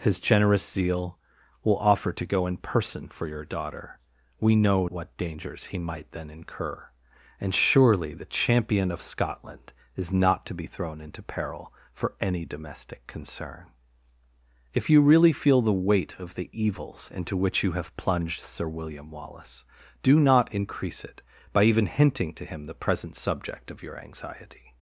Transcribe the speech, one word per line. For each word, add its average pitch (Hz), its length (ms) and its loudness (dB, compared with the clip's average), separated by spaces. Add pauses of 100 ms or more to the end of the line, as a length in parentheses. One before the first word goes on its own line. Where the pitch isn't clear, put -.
His 101 180 2
generous 104 480 4
zeal 90 520 -2 (440)
will 104 140 4
offer 101 340 4
to - 140 -6
go 92 220 0
in 90 100 -4
person - 500 -2
for - 200 -8
your 76 180 -8
daughter. 78 540 -8 (400)
We 110 160 4
know 98 360 4
what 85 280 -10
dangers 78 460 -8
he 95 140 -8
might 80 340 -8
then 80 180 -12
incur; 78 580 -10 (500)
and 98 160 -4
surely 95 600 4
the 80 100 -12
champion 110 680 0
of 85 120 -6
Scotland - 720 -6 (200)
is 87 160 -4
not 92 360 4
to 90 80 -6
be 85 100 -6
thrown 78 380 -8
into 76 180 -14
peril 78 500 -8 (220)
for - 260 -4
any 90 280 0
domestic - 600 -12
concern! - 600 -10 (1040)
If - 160 -2
you 151 140 8
really 160 300 8
feel 135 280 4
the 110 100 2
weight 95 480 2
of 87 160 -10
the 92 160 -8
evils 104 600 -4
into 92 240 -4
which 92 260 0
you 90 100 0
have 87 260 -6
plunged 85 420 -2
Sir - 280 -4
William 78 420 -8
Wallace, - 560 -14 (360)
do 139 160 6
not 135 320 4
increase - 540 -6
it, - 160 -18 (320)
by 101 120 6
even 110 200 4
hinting 98 520 2
to - 100 -10
him 76 180 -8
the 73 160 -12
present 87 360 -2
subject - 540 -6
of - 120 -12
your 76 200 -12
anxiety." - 800 -14